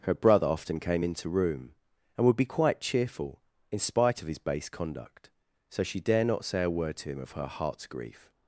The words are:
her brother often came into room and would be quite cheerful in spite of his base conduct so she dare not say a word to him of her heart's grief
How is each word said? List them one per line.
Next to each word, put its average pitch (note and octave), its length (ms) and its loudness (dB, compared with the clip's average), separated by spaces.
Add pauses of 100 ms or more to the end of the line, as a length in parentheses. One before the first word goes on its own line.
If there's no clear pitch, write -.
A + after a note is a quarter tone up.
her F#2 120 0
brother G2 340 6
often D#2+ 320 -2
came F2 260 0
into E2+ 260 -4
room D#2+ 460 -2 (420)
and A#2+ 100 4
would A#2 100 6
be C3 80 2
quite D3+ 360 0
cheerful A#2+ 600 -4 (300)
in G#2 80 -4
spite - 420 2
of D#2 60 -8
his D2+ 100 -6
base D2 320 -4
conduct D2+ 600 -10 (400)
so - 140 -2
she - 160 -4
dare A2+ 240 4
not A#2 220 0
say F#2 180 -2
a F2 80 2
word E2 280 -2
to - 120 -10
him C#2 100 -6
of C2 120 -12
her C#2 140 -8
heart's D2 400 -6
grief - 460 -12 (160)